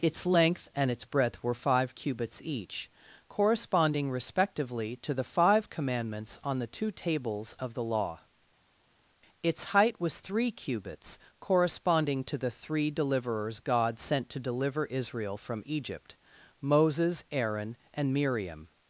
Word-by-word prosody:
Its 165 Hz, 0 st, 0 dB
length 175 Hz, -1 st, +5 dB
and 140 Hz, -2 st, +2 dB
its 120 Hz, -, -3 dB
breadth 130 Hz, -4 st, +1 dB
were 120 Hz, 0 st, +1 dB
five 130 Hz, +1 st, +2 dB
cubits 120 Hz, -5 st, -5 dB
each, 130 Hz, -, -6 dB, 0.4 s
corresponding 180 Hz, -9 st, +3 dB
respectively 125 Hz, -, -1 dB
to 145 Hz, +4 st, -4 dB
the 130 Hz, -1 st, -1 dB
five 200 Hz, -, +5 dB
Commandments 115 Hz, -7 st, -4 dB
on 140 Hz, -2 st, -1 dB
the 125 Hz, -, -2 dB
two 215 Hz, -, -4 dB
tables 130 Hz, -, -3 dB
of 125 Hz, -3 st, -6 dB
the 120 Hz, -, -2 dB
law. 110 Hz, -7 st, -2 dB, 1.2 s
Its 165 Hz, -1 st, 0 dB
height 215 Hz, +3 st, +5 dB
was 170 Hz, -2 st, -2 dB
three 230 Hz, +5 st, 0 dB
cubits, 110 Hz, -, -7 dB, 0.2 s
corresponding 165 Hz, -6 st, +3 dB
to 145 Hz, -, -4 dB
the 125 Hz, -1 st, -2 dB
three 150 Hz, +5 st, -1 dB
deliverers 120 Hz, -7 st, -1 dB
God 115 Hz, -3 st, +1 dB
sent 140 Hz, -2 st, -1 dB
to 140 Hz, -, -6 dB
deliver 135 Hz, +4 st, -1 dB
Israel 115 Hz, -6 st, -4 dB
from 110 Hz, -2 st, -6 dB
Egypt, 150 Hz, -4 st, -6 dB, 0.4 s
Moses, 155 Hz, +4 st, +4 dB
Aaron, 110 Hz, -4 st, -2 dB, 0.2 s
and 140 Hz, -2 st, 0 dB
Miriam. 105 Hz, -, -1 dB
135 Hz, 135 wpm, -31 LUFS, 120-160 Hz, 1.2 s, length